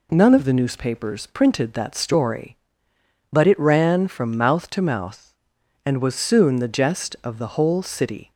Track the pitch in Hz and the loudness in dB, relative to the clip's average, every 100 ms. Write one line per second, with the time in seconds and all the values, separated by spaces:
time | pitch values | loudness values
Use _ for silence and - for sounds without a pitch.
0 | _ 165 220 262 135 127 123 - 123 117 | _ 4 6 6 4 0 -2 -4 -8 -6
1 | 107 104 - - 277 - 117 117 107 - | -8 -8 -12 0 0 2 -6 -4 -8 -8
2 | - 165 120 113 - _ _ _ _ _ | -2 0 0 -6 -12 _ _ _ _ _
3 | _ _ _ 147 151 196 151 151 165 180 | _ _ _ 2 4 4 2 4 2 0
4 | 190 - 117 113 120 165 - - 185 113 | -2 -4 -6 0 0 0 -4 -4 -2 -4
5 | 90 - _ _ _ _ _ _ 143 135 | -8 -14 _ _ _ _ _ _ -4 -2
6 | 131 - - 233 160 127 120 110 135 185 | -2 -4 2 4 4 2 -2 0 0 -2
7 | - - 120 113 113 - 156 180 185 - | -10 -10 -12 -8 -6 -2 0 -2 -6 -6
8 | 131 107 - | -6 -6 -16